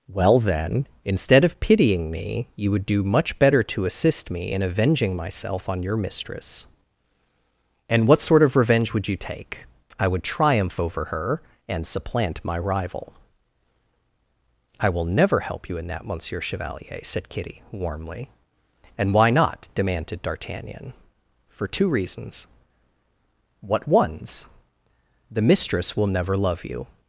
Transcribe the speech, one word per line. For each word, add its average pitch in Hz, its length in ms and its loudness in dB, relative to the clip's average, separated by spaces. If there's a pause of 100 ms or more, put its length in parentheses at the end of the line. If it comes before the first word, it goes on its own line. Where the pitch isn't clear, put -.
"Well, 95 320 4
then, 98 480 -2 (180)
instead 127 400 6
of 170 140 -2
pitying 101 520 2
me, 104 440 -6
you 101 160 0
would 101 140 0
do 104 180 0
much 104 360 0
better 135 240 4
to - 220 -4
assist - 460 2
me 90 220 -4
in 95 120 0
avenging 107 520 2
myself 92 540 -4
on 92 140 -4
your 101 140 -2
mistress." - 720 -6 (1200)
"And 113 180 4
what 147 140 6
sort 156 220 6
of 135 120 2
revenge 117 380 4
would 104 160 -2
you 98 80 -2
take?" - 480 -12 (340)
"I 95 80 2
would 90 160 0
triumph 120 580 0
over 82 260 -4
her, 92 360 -4 (260)
and 87 200 -4
supplant - 580 -2
my 85 140 -4
rival." 95 560 -6 (1700)
"I 107 80 2
will 85 160 0
never 110 360 2
help - 280 -10
you 87 100 -6
in 82 80 -10
that, 85 180 -10
Monsieur 87 360 -6
Chevalier," - 640 -8
said - 240 -2
Kitty, - 420 -10
warmly. 85 580 -8 (680)
"And 98 160 0
why 110 160 8
not?" - 460 0
demanded 90 460 -2
D'Artagnan. - 720 -10 (560)
"For - 200 -6
two 196 200 0
reasons." 110 600 -4 (1120)
"What 104 260 -4
ones?" 151 600 0 (840)
"The 110 120 0
mistress 113 540 2
will 104 120 2
never 92 280 0
love 95 280 -2
you." 62 240 -8 (200)